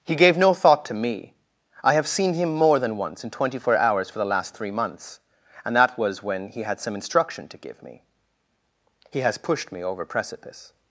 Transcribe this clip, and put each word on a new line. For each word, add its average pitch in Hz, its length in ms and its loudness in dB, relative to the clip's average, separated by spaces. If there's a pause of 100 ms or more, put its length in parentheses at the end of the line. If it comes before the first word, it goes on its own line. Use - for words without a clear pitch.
He 165 100 -2
gave 170 220 6
no 190 160 6
thought 160 320 4
to - 80 -8
me. 110 400 -6 (500)
I 139 100 4
have 151 140 0
seen 190 260 0
him 165 200 -2
more 156 260 4
than 113 180 -2
once 87 260 -8
in 117 60 -8
twenty 131 280 -4
four 120 180 0
hours 101 340 0
for - 100 -12
the 104 60 0
last 98 300 -4
three 104 160 -8
months, 104 480 -8 (460)
and 117 100 -4
that 123 220 4
was 101 260 -2
when 98 240 -4
he 113 160 -10
had 107 160 -4
some 107 160 -6
instruction 101 520 -2
to - 100 -20
give - 240 -16
me. 62 200 -20 (1080)
He 147 80 -4
has 123 180 0
pushed - 340 -4
me 90 120 -10
over 92 220 -6
precipice. - 680 -10 (160)